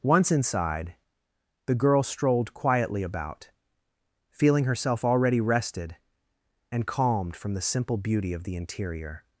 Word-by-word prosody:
Once 170 +7 +5
inside, 85 - 0 0.7
the 130 - +2
girl 140 +3 +5
strolled 125 -4 0
quietly 120 -7 +1
about, 85 -5 -8 0.8
feeling 145 -1 +4
herself 125 -1 -1
already 125 0 +4
rested 110 -7 -1 0.8
and 120 -2 -3
calmed 115 -10 0
from 100 - -6
the 95 - -5
simple 120 +3 0
beauty 100 -3 -2
of 85 -1 -8
the 90 0 -7
interior. 85 -3 -8
115 Hz, 130 wpm, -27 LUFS, 90-130 Hz, 0.8 s, Once